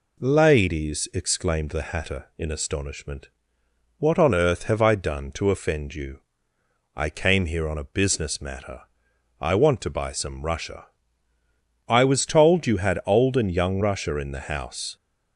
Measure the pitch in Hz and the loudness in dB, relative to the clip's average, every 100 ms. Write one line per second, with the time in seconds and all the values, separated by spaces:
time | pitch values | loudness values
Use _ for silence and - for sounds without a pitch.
0 | _ _ 127 147 156 135 92 80 76 73 | _ _ 2 4 6 6 4 0 -2 -4
1 | - 92 - - 92 80 78 80 73 82 | -6 -6 -4 -2 0 -2 -2 -6 -4 -8
2 | - 69 - - 80 76 - 73 71 - | -6 -12 -12 -10 -8 -6 -6 -6 -8 -12
3 | - 69 - _ _ _ _ _ _ _ | -12 -12 -14 _ _ _ _ _ _ _
4 | 151 165 156 90 87 85 - 110 110 104 | 0 4 4 4 2 0 -2 2 4 2
5 | 87 71 69 - 101 92 - 78 73 73 | -2 -6 -8 -2 0 0 -2 -4 -6 -10
6 | 69 67 _ _ _ _ _ _ _ - | -10 -12 _ _ _ _ _ _ _ -6
7 | 76 - 92 95 87 82 78 78 71 90 | -6 0 2 2 2 -2 -4 -6 -6 -2
8 | 98 - 76 - 71 65 - 62 _ _ | 0 0 -4 -6 -10 -12 -14 -18 _ _
9 | _ _ _ _ 76 95 151 117 - 73 | _ _ _ _ -2 2 2 2 -4 -6
10 | 67 - 71 67 76 82 - - - _ | -6 -8 -8 -8 -6 -6 -8 -14 -20 _
11 | _ _ _ _ _ _ _ _ - 120 | _ _ _ _ _ _ _ _ 0 4
12 | 135 139 - 160 156 180 135 98 98 90 | 4 2 2 6 6 4 0 0 0 0
13 | - 107 131 127 101 87 90 95 104 98 | 2 4 4 2 0 0 0 0 -2 -2
14 | - 73 69 69 - 73 62 - - - | -4 -4 -6 -8 -6 -8 -8 -12 -12 -14
15 | _ _ _ | _ _ _